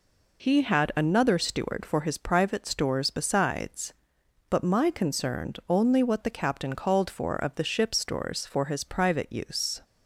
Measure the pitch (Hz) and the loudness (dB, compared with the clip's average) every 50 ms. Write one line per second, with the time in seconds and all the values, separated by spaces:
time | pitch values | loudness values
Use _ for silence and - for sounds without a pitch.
0 | _ _ _ _ _ _ _ _ - 262 277 285 269 - 196 147 147 - - 156 | _ _ _ _ _ _ _ _ 2 4 4 4 4 4 2 2 2 2 2 0
1 | 156 156 180 226 262 262 185 170 - - - - - - - - - - - 151 | 2 4 4 4 4 4 4 2 0 -2 -4 -4 -4 -4 -6 -6 -4 -2 -2 0
2 | 151 160 143 - _ - 180 175 190 196 - 202 - - - - 156 135 131 135 | 0 -2 -6 -4 _ 2 2 2 4 2 -2 -6 -6 -8 -2 0 0 0 0 0
3 | 139 - _ - - - - 202 180 131 - - 53 - _ - - - - _ | -2 -2 _ -2 -2 0 2 2 2 2 0 -4 -6 -8 _ -12 -12 -12 -12 _
4 | _ _ _ _ _ _ _ _ _ _ 190 165 - 180 185 220 294 349 311 - | _ _ _ _ _ _ _ _ _ _ -2 0 2 2 2 2 2 0 0 0
5 | 202 147 - - - 127 123 78 80 - - - _ - 175 190 220 247 254 262 | -2 -2 0 -2 -4 -4 -4 -4 -6 -8 -10 -12 _ 0 2 4 4 4 4 4
6 | 254 247 220 214 - 226 - - - 139 139 - - 135 - - - 185 190 196 | 4 2 0 -2 -2 -6 -6 -2 -4 -4 -2 -2 -6 -6 -6 -4 0 2 2 2
7 | 190 - - - - - - - - 151 - - 156 - - - 220 - - - | 2 0 -4 -6 -4 -2 -2 -2 -4 -4 -4 -4 -4 -2 0 0 0 0 0 -4
8 | - - - - - - - - - - - 139 139 143 151 139 - _ - - | -4 -2 -4 -4 -4 -4 -6 -6 -8 -2 -2 -2 -2 0 -4 -6 -6 _ -2 0
9 | 185 185 170 139 - - - 113 - - - - - - - - - _ _ _ | 2 2 2 0 -2 -4 -6 -8 -8 -6 -4 -4 -4 -4 -4 -8 -12 _ _ _
10 | _ | _